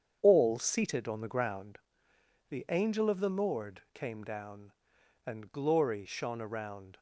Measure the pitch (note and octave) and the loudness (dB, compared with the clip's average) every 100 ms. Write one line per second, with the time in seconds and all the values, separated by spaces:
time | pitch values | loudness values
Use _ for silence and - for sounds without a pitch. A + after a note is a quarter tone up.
0 | _ _ G3+ F3+ A#2 A#2 - - G#3+ C3 | _ _ 8 10 8 2 -2 0 0 -2
1 | A#2 A2 A2 B2+ A#2+ G2 G2+ G2 _ _ | -4 -6 -4 -2 -2 -4 -12 -20 _ _
2 | _ _ _ _ _ C3+ - F3 A3 G#3+ | _ _ _ _ _ -10 -2 0 0 0
3 | G#3+ F#3+ G3 F#3+ G3+ B2+ G#2 F#2+ _ - | 0 2 0 0 -2 -2 -6 -14 _ -8
4 | C3 A2 G#2+ G#2+ G#2 G2+ G2+ _ _ _ | -8 -6 -8 -8 -10 -14 -18 _ _ _
5 | _ _ - A2 G#2 D3 C#3+ E3 C#3 G#2 | _ _ -12 -10 -10 -4 2 4 2 -2
6 | F#2+ - B2+ A#2 G#2+ A2 G#2+ G2+ F#2+ - | -8 -8 -6 -6 -6 -6 -8 -10 -14 -20